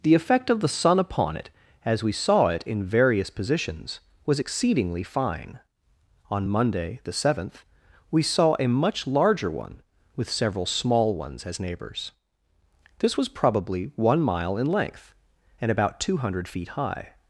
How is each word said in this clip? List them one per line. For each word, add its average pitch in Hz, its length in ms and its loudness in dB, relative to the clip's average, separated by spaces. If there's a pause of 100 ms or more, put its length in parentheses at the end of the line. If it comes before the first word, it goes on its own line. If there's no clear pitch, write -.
The 156 120 6
effect 254 340 2
of 226 120 2
the 160 60 0
sun 190 300 2
upon 160 400 0
it, - 140 -12 (340)
as 113 180 0
we 110 80 0
saw 196 360 4
it 85 160 0
in 107 200 -4
various 110 460 2
positions, 98 720 -4 (260)
was 147 140 2
exceedingly 117 640 0
fine. 123 560 -6 (720)
On 101 200 -2
Monday, 101 560 0
the 87 80 -8
Seventh, - 520 -2 (480)
we 160 100 4
saw 160 360 4
a 131 100 0
much 139 400 0
larger 143 420 2
one, 52 320 -10 (340)
with 120 140 -4
several 98 360 -2
small 113 500 2
ones 69 300 -10
as 87 140 -8
neighbors. - 520 -8 (880)
This - 180 2
was 269 100 -2
probably 98 680 0
one 120 240 4
mile 92 360 0
in 123 100 -2
length, - 480 -4 (460)
and 113 120 0
about 104 280 0
two 190 180 0
hundred 95 300 -4
feet 87 240 -8
high. - 460 -6 (140)